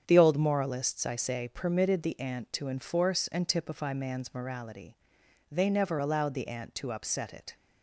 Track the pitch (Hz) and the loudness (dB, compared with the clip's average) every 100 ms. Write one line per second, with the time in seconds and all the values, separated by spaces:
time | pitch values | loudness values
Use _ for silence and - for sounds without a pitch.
0 | - 175 160 143 151 143 135 127 131 - | 8 8 10 6 2 2 -2 -2 -4 -4
1 | 123 120 - 127 120 - 175 175 190 185 | -6 -4 -4 -4 -6 -4 0 2 4 2
2 | 160 - 135 127 110 - 139 131 - 170 | -2 -4 -6 -6 -6 -6 -4 -6 -2 0
3 | 180 180 - 175 180 170 - 156 147 135 | 2 0 -2 -2 0 -2 -4 -8 -6 -4
4 | 135 127 127 127 123 127 113 101 87 - | -4 -6 -6 -8 -8 -8 -10 -14 -16 -20
5 | _ _ _ _ _ 147 196 202 190 156 | _ _ _ _ _ 0 2 4 2 2
6 | 143 151 147 131 - 120 - - 131 110 | 0 0 0 -2 -6 -8 -8 -8 -6 -6
7 | - 143 110 - - - _ _ | -4 -4 -4 -10 -18 -20 _ _